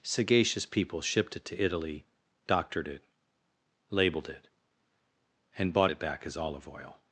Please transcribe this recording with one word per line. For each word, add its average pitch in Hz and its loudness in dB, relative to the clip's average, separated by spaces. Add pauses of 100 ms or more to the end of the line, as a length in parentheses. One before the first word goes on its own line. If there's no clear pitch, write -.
Sagacious 117 2
people 85 0
shipped - 0
it - -12
to 85 -8
Italy, 80 -2 (420)
doctored 85 0
it, 71 -10 (880)
labeled 92 2
it, - -16 (1080)
and 92 0
bought 95 6
it 78 -2
back 78 -6
as 76 -8
olive 76 -6
oil. 65 -16 (140)